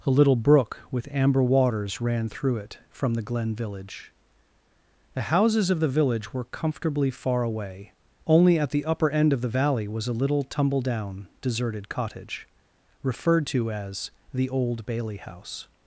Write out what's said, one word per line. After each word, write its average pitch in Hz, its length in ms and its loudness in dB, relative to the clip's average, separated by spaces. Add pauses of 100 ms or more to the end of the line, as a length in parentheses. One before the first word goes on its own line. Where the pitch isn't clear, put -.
A 135 180 4
little 139 140 6
brook 123 540 4
with - 240 -6
amber 135 300 2
waters 123 580 0
ran 117 260 0
through 123 300 -2
it 104 220 -10 (100)
from 120 240 -2
the 117 80 -2
Glen 113 320 -4
village. 101 580 -8 (1000)
The 113 160 -6
houses 208 400 2
of 175 100 0
the 151 120 2
village 127 420 0
were 127 120 -4
comfortably 147 680 -2
far 123 320 -2
away; 101 480 -6 (340)
only 175 320 6
at 151 140 0
the 147 120 0
upper 160 280 0
end 151 200 4
of 127 100 0
the 117 140 -2
valley 131 320 2
was 107 200 -4
a 117 120 -2
little 139 240 0
tumble 139 380 0
down, 104 460 -4 (120)
deserted 113 480 -4
cottage, - 600 -8 (540)
referred 160 440 0
to 117 240 -2
as 101 400 -8 (240)
"the 127 160 0
old 120 340 -2
Bailey 113 320 -4
house." - 500 -14 (220)